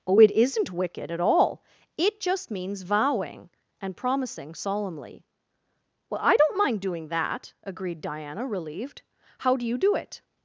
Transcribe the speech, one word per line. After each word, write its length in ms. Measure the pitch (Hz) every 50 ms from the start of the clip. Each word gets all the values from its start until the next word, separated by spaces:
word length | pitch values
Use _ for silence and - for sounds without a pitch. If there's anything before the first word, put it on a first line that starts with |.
| _
Oh, 140 | - 190 214
it 120 | 220 196
isn't 400 | - 214 233 269 - 453 370 185
wicked 400 | 185 170 185 170 - - - 151
at 100 | 170 165
all. 420 | 175 202 294 349 208 - - - _ _ _ _ _ _ _
It 240 | - 320 415 415 _
just 300 | - 370 370 370 - _
means 320 | 214 185 180 190 202 190
vowing 680 | 185 175 208 208 240 285 277 208 170 123 110 - - - _ _ _ _ _ _
and 160 | - 190 180
promising 580 | - - 247 262 277 262 247 - - 139 151 165
solemnly." 680 | - - 202 196 208 208 190 170 151 120 101 - - _ _ _ _ _ _ _ _ _ _ _ _ _ _ _ _ _ _
"Well, 120 | 220 - -
I 140 | 233 370
don't 220 | 480 605 587 -
mind 240 | 370 403 285 226 196
doing 260 | 180 190 175 165 160
that," 460 | 147 165 165 156 85 - 185 - - _ _ _
agreed 380 | 190 180 175 190 180 170 156
Diana, 440 | 147 165 151 156 151 147 151 185 247
relieved. 560 | 269 214 185 165 156 151 175 240 285 - - _ _ _ _ _ _ _ _
"How 160 | - 254 262
do 100 | 247 240
you 120 | 226 240
do 180 | 247 381 403 392
it?" 260 | 196 - _ - - _ _ _ _